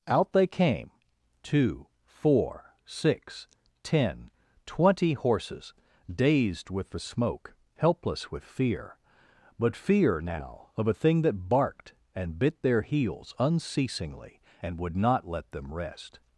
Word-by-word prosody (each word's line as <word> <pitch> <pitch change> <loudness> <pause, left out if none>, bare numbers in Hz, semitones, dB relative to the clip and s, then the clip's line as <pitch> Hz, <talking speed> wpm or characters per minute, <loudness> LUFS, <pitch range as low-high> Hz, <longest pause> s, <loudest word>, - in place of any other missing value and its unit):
Out 190 +1 +3
they 190 -1 +6
came, 180 -1 +1 0.5
two, 140 -6 +1 0.2
four, 65 - +1
six, - - -2 0.4
ten, - - 0 0.3
twenty 175 0 +4
horses, 125 - -2 0.4
dazed 120 - +2
with 95 0 -5
the - - -8
smoke, - - -4 0.2
helpless - - 0
with - - -9
fear; 125 -7 -3 0.6
but 115 +1 +1
fear 195 - +3
now 80 -4 -9
of 110 0 -2
a 110 - +3
thing 160 +1 +4
that 100 - 0
barked - - +1 0.2
and 85 -3 -7
bit 145 +2 +1
their 120 -4 +4
heels 135 -3 -3
unceasingly, 130 - -2 0.2
and 85 -1 -7
would 90 -1 -5
not 115 +2 +2
let 85 -2 -8
them 70 +3 -11
rest. 85 +1 -10
115 Hz, 130 wpm, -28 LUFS, -, 0.6 s, they